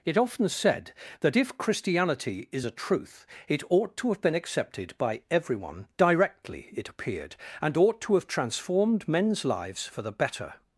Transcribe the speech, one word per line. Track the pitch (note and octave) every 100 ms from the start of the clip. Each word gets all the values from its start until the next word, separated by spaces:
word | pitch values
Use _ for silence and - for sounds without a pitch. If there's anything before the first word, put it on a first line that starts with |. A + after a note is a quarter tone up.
It | - E3
often | B3 - G3
said | - G3+ - - - - -
that | D#3
if | D3+ - -
Christianity | - G3+ - F3 F3+ C#3+ B2+ F#2+ -
is | C3+
a | A#2+
truth, | - - F3+ - - - - -
it | D3 -
ought | F3+ G#3+ -
to | B3+
have | F#3+
been | F3
accepted | D#3 - - - - F#2 -
by | A#2+ A2 _
everyone | E3+ D#3+ A2 E2 E2+ G#2 -
directly | F3 E3+ F#3+ _ - E2+ -
it | - -
appeared, | - - F2 C#2+ - - -
and | D3+
ought | D3+ G3+ A3
to | -
have | F#3+ -
transformed | - A#2+ - - F#3 G#3+ A3 -
men's | D#3+ G#3+ G#3
lives | C3+ F#2 F#2 F#2+
for | - -
the | G#2+
better. | G2+ C#3 - D#2 - _